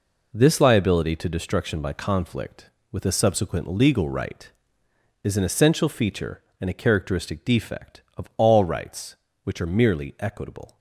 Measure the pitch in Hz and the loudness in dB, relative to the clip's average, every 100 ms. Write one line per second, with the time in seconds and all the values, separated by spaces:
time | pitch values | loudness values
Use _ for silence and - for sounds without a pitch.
0 | _ _ _ 104 139 - 143 110 92 87 | _ _ _ 4 4 6 6 6 4 2
1 | 80 80 90 82 - 95 - 80 71 - | 2 -2 -4 -6 -2 -4 -2 -6 -6 -6
2 | - 98 85 67 - - _ _ _ 98 | -2 -2 -2 -8 -10 -14 _ _ _ -6
3 | 95 - - - 101 85 - 95 139 120 | -4 0 0 0 -4 -4 -6 2 2 2
4 | 76 65 58 - - _ _ _ _ _ | -2 -4 -8 -12 -20 _ _ _ _ _
5 | _ _ 107 98 92 - 156 165 160 - | _ _ -4 -2 -2 2 2 4 -2 -2
6 | 107 - 57 - _ _ 95 - 123 101 | -4 -4 -12 -12 _ _ -8 -2 0 0
7 | - 87 - 78 - 120 - - - - | 0 -6 -4 -10 -2 -2 -2 -14 -14 -20
8 | _ - 90 - 113 110 90 64 50 - | _ -16 -12 0 4 4 4 -4 -8 -16
9 | - _ _ _ - - 85 98 120 80 | -18 _ _ _ -10 -6 -2 2 2 2
10 | 69 - 101 - 65 - - _ | -6 -8 -8 -8 -14 -12 -18 _